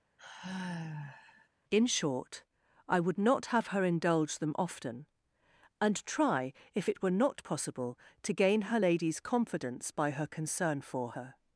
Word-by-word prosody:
In 210 +4 +6
short, 150 - -1 0.4
I 180 -1 +4
would 185 +2 0
not 245 +7 +4
have 230 -2 +2
her 195 0 +1
indulge 165 -3 +2
them 155 -2 -2
often, 140 -8 -4 0.8
and 210 -2 +4
try 190 - +1 0.2
if 210 -1 -2
it 210 - 0
were 185 -1 +2
not 275 +7 +2
possible 125 -6 -4 0.2
to 205 - -1
gain 200 +1 +4
her 230 0 +3
lady's 170 -6 +2
confidence 175 - -2
by 150 -2 0
her 150 +1 -4
concern 155 -2 -1
for 125 -4 -5
her. 125 +3 -11
170 Hz, 140 wpm, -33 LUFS, 145-205 Hz, 0.8 s, In